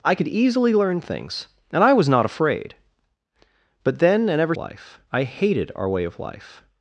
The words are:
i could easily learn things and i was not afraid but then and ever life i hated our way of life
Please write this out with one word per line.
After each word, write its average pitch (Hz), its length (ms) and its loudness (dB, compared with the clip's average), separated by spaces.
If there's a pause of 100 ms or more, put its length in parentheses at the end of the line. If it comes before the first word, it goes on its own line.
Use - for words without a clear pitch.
i 170 120 2
could 156 160 0
easily 240 460 2
learn 190 260 2
things - 480 -10 (240)
and 170 100 2
i 254 100 6
was 165 160 4
not 127 160 4
afraid - 500 -4 (1080)
but 131 160 -2
then 202 300 4
and 156 120 0
ever 165 160 0
life - 440 -14 (120)
i 123 120 -2
hated 104 520 -2
our 95 140 -4
way 92 140 -2
of 85 160 -8
life - 440 -14 (180)